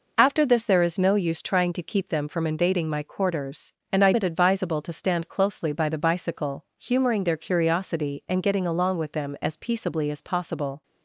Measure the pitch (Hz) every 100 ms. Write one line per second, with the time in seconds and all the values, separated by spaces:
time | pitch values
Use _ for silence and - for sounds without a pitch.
0 | _ - 262 - 285 240 - 202 170 -
1 | 185 202 170 165 - 185 180 170 - 202
2 | - 160 147 170 160 156 175 180 160 151
3 | 147 - 185 165 139 139 - _ _ 196
4 | 196 214 185 165 180 196 175 151 160 160
5 | 190 175 165 - 196 - 160 151 156 151
6 | 165 175 - - 147 139 _ _ - 254
7 | 254 220 170 160 - 175 165 170 196 156
8 | 147 143 - 185 196 196 180 170 180 185
9 | 151 156 143 143 160 - - 233 160 156
10 | 147 147 - 180 175 147 143 139 _ _